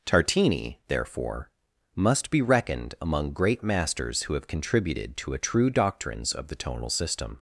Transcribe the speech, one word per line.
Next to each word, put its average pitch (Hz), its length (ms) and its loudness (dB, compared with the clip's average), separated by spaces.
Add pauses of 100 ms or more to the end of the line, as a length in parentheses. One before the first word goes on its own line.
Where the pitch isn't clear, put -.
Tartini, 82 720 4 (100)
therefore, 62 600 -4 (460)
must 110 340 2
be 156 120 4
reckoned 113 600 0
among 73 320 -2
great 92 300 2
masters 82 600 -2
who - 100 -4
have 71 140 -4
contributed 80 720 0
to - 160 -6
a 67 60 -4
true 120 300 2
doctrines 95 640 -2
of - 140 -8
the - 80 -8
tonal 58 340 -6
system. 60 520 -4 (140)